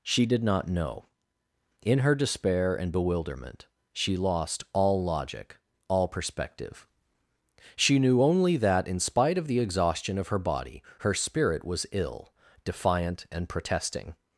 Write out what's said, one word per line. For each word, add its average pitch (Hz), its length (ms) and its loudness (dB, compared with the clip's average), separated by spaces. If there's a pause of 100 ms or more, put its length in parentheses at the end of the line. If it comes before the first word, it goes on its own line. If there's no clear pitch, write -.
She - 220 2
did 117 180 0
not 98 240 2
know; 82 380 -2 (760)
in 123 180 2
her 143 160 4
despair 92 600 0
and 90 160 -4
bewilderment 82 760 -4 (260)
she - 240 -2
lost 87 460 -2 (100)
all 98 300 2
logic, 73 540 -6 (300)
all 92 200 2
perspective; - 800 -8 (880)
she 139 240 4
knew 127 220 6
only 175 360 4
that 92 300 2
in 92 120 -2
spite 147 380 2
of 165 100 -4
the 123 120 2
exhaustion 95 580 0
of 95 120 -4
her 104 100 0
body 67 420 -4 (180)
her 104 140 0
spirit 95 520 -2
was 87 260 -4
ill 76 420 -6 (320)
defiant 90 640 -2
and 87 180 -6
protesting. - 680 -6 (220)